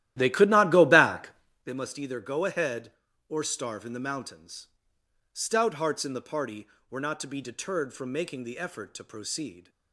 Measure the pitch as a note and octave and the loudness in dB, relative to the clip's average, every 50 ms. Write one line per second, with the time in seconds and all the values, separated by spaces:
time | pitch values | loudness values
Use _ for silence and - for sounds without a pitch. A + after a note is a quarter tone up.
0 | _ _ _ - B2+ B2+ B2+ - G3+ G3+ A3 G#3 G#3 E3+ D3+ F3+ E3 C3+ D#3+ D#3+ | _ _ _ 0 0 2 6 6 6 8 8 6 6 8 8 8 8 10 10 10
1 | C#3 G#2+ F#2 F2 - - - _ _ _ _ _ _ - B2+ C3+ C3 - - D3 | 10 8 2 -6 -12 -18 -20 _ _ _ _ _ _ -10 -8 -8 -8 -8 -8 -10
2 | C#3+ C3 B2+ A#2+ G2 C3+ C3+ D3+ F#3 F#3+ - F3 E3 C#3 A#2+ A#2 A2+ A2 _ _ | -8 -8 -8 -8 -6 -4 -2 -2 -2 -2 -2 -2 -2 -2 -2 -6 -8 -12 _ _
3 | _ _ _ _ _ _ D#3 D#3 D3 - - - C3+ A#2+ A2 G2+ G2+ A#2 A#2+ B2 | _ _ _ _ _ _ -4 -4 -2 -4 -4 -4 -6 -8 -8 -8 -10 -10 -10 -8
4 | B2+ C#3 C#3 C3+ A2+ - - D#2+ E2 F2 - - - _ _ _ _ _ _ _ | -6 -6 -6 -6 -8 -12 -16 -20 -20 -18 -18 -18 -20 _ _ _ _ _ _ _
5 | _ _ _ _ _ _ _ - - - A3 A3+ A#3 A3+ F#3+ C#3+ D#3+ D#3 C#3+ - | _ _ _ _ _ _ _ -8 -6 0 0 2 0 0 -2 -2 -2 -2 -2 -2
6 | - C#3 C3 B2 - - D#3 D3+ C#3 A#2 G#2+ G#2 G2+ _ _ _ _ _ A#2+ C3 | -6 -6 -6 -8 -8 -6 -4 -4 -4 -4 -8 -14 -16 _ _ _ _ _ -10 -8
7 | C#3+ D3+ D3+ D3+ - C#3 C#3 C#3 C3 B2 A2+ - - - F#3+ E3+ C#3+ B2+ - - | -6 -6 -6 -8 -10 -10 -10 -10 -10 -10 -12 -12 -8 -6 -4 -4 -4 -6 -8 -10
8 | C3+ B2 B2+ D#3 F3 F3 D3 B2+ B2 A#2 B2 - - - - A2+ G2+ - _ - | -10 -6 -6 -6 -6 -6 -8 -10 -10 -10 -10 -10 -10 -10 -10 -12 -14 -12 _ -18
9 | A2+ _ - G#2+ G2+ - - - D#3 A2+ E2+ F2+ F2 _ _ _ _ _ | -18 _ -14 -12 -10 -8 -8 -8 -8 -10 -12 -16 -20 _ _ _ _ _